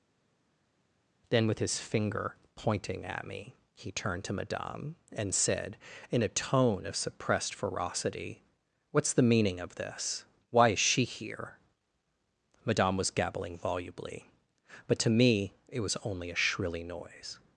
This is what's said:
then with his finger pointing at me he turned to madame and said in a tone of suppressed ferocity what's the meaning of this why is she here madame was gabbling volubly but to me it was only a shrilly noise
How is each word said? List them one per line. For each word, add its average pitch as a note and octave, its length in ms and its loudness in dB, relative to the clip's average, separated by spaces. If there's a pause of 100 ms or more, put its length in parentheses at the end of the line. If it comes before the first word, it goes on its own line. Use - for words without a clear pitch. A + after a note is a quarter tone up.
(1300)
then A2+ 180 6
with G#2+ 120 2
his - 200 -2
finger G#2 580 -2 (180)
pointing G2 500 -2
at - 220 -8
me G2+ 280 -12 (180)
he - 180 -12
turned F2+ 340 -4
to - 80 -4
madame G2 640 -6 (160)
and G2+ 240 -4
said F#2+ 420 -2 (320)
in B2 140 2
a G2 60 2
tone A2 580 2
of - 80 -6
suppressed - 600 -2
ferocity F#2+ 880 -4 (480)
what's - 240 0
the C3+ 80 6
meaning G#2+ 380 6
of E2+ 160 -10
this - 480 -6 (260)
why A#2 200 8
is F2+ 100 0
she - 240 4
here - 540 -10 (1040)
madame G2 320 4
was F#2+ 160 -2
gabbling F#2 440 -2
volubly F2+ 720 -6 (600)
but B2 100 2
to A#2+ 120 2
me A2 440 6 (140)
it C3 120 -6
was F#2+ 240 -2
only F2+ 240 -6
a E2+ 80 -6
shrilly E2+ 460 -2
noise - 560 -12 (180)